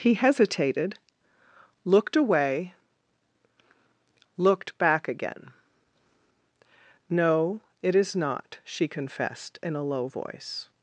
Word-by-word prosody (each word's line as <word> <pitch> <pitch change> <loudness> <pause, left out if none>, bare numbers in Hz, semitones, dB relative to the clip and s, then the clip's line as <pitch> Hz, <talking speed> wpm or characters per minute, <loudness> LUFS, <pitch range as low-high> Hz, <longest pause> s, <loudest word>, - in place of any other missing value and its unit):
He 235 -1 +5
hesitated, 205 - +2 0.9
looked 195 +9 +4
away, 180 - +2 1.6
looked 190 +1 +2
back 160 -3 +4
again. - - -7 1.6
"No, 170 +4 +2 0.2
it 185 - +2
is 195 0 +3
not," 145 -8 -3
she - - -2
confessed, 145 -2 -7
in 165 -3 -5
a 145 - -4
low 135 -3 -3
voice. 130 - -9
175 Hz, 95 wpm, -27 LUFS, 145-195 Hz, 1.6 s, He